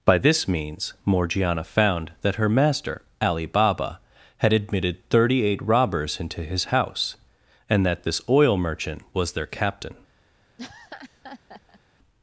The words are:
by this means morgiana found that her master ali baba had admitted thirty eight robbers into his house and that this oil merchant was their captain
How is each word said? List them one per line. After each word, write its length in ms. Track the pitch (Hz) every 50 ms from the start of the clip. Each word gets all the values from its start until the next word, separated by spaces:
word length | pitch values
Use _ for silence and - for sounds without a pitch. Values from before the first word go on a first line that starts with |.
| _
by 140 | - 92
this 300 | 87 101 147 160 - -
means 480 | - 92 80 76 76 78 - - - - _ _
morgiana 580 | 104 95 90 87 87 - 98 95 87 85 82 78
found 500 | - - 117 107 101 90 85 80 80 - _ -
that 120 | 101 95
her 140 | - 110 104
master 540 | 110 127 143 151 139 - - - - - _ _ _ _
ali 240 | 113 98 85 82 82
baba 540 | 78 - 101 110 104 90 78 67 - - - _ _ _ _ - _ _
had 140 | _ - 107
admitted 540 | 107 110 104 - 107 95 90 90 85 - _ _
thirty 340 | - 117 113 120 131 131 107
eight 180 | 104 101 -
robbers 600 | - 104 110 120 127 101 87 78 76 78 - -
into 200 | 82 80 - -
his 240 | 80 80 92 92 -
house 520 | - 127 131 107 - - - - - - _ _ _ _ _ _ _ _ _ _ _
and 160 | 107 101 95
that 180 | 90 87 - -
this 180 | - 82 - - -
oil 260 | 127 143 151 127 104
merchant 480 | 92 87 82 78 - - 85 76 76 - _ _
was 200 | 95 90 85 -
their 140 | 82 76
captain 500 | - - - 107 101 - - - - - - - _ _ _ _ _ _ _ _ _ _ - 247 - - - - _ 302 - - - _ _ _ 254 277 - _ _ 196 - _ _ _ 196 _ _ _ _ _ _ _ _